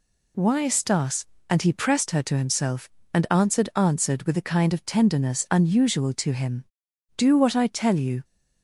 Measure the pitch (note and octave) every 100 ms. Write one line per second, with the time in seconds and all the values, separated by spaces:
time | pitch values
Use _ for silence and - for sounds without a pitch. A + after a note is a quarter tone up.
0 | _ _ _ - F#3+ C#4 D4 - - F#3+
1 | C3+ - - - - E3+ F3+ - - C#4
2 | - D#3 C3+ C#3 C3 - C3+ B2+ - -
3 | _ C#3 - F3 G3+ - G3+ - F#3 D3
4 | - C3+ - D#3+ - E3+ E3+ E3 - G#3+
5 | A3 D3+ C3 B2+ - F3+ E3 G#3+ C4 D#3
6 | C3+ C3 D3+ B2+ C3 B2 - _ _ _
7 | _ - B3+ C#4+ C4 B3 A#3+ - A3+ F3
8 | C3 B2+ - _ _ _